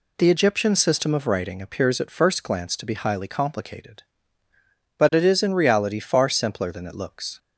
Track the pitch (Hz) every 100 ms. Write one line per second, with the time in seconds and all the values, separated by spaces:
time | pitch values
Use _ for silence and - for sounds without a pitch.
0 | _ - 175 170 202 - 220 196 - 151
1 | 156 151 135 95 92 92 95 - 127 123
2 | - - 175 - - 95 87 - 113 110
3 | 110 101 95 - 143 107 - - - 107
4 | _ _ _ _ _ _ _ _ _ _
5 | 147 165 180 190 202 185 147 107 104 107
6 | - 131 131 - 110 - 90 87 87 95
7 | 90 - - - _